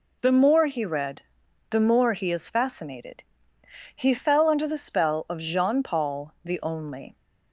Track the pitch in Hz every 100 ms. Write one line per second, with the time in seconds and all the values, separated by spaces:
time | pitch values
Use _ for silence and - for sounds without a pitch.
0 | _ _ 254 262 277 320 302 262 202 151
1 | 139 139 _ _ _ _ _ 220 220 233
2 | 247 196 180 170 - 226 262 - 156 127
3 | - - _ _ _ _ _ - - -
4 | 262 254 - 294 320 302 294 302 - 196
5 | 160 156 - 170 160 180 185 262 262 165
6 | 147 143 151 _ 170 180 160 160 151 135
7 | 131 - _ _ _